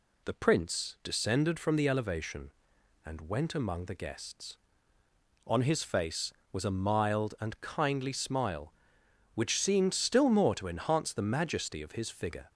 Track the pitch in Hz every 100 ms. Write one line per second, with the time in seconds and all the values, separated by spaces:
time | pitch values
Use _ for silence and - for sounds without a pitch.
0 | _ _ - - - 143 85 - - -
1 | - - 107 127 156 165 - 156 143 135
2 | 104 82 - 73 67 _ _ _ _ _
3 | 80 80 80 107 160 170 107 87 90 95
4 | 80 65 - - - - _ _ _ _
5 | _ _ _ _ - 117 127 160 - 98
6 | 85 - - _ _ 95 104 95 98 107
7 | 104 107 107 - 110 - - - 143 139
8 | 131 127 - 131 117 78 76 _ _ _
9 | _ _ _ - - - - 196 190 -
10 | - 240 285 208 160 101 92 85 - 156
11 | - - 104 131 170 92 - 80 73 -
12 | 113 - 92 69 -